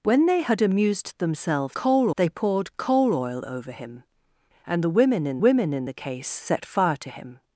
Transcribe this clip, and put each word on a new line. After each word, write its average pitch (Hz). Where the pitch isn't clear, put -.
When 254
they 359
had 226
amused 202
themselves 151
coal, 262
they 175
poured 196
coal 262
oil 127
over 127
him 120
and 175
the 165
women 214
in 135
women 202
in 135
the 135
case 131
set -
fire 175
to 131
him. 123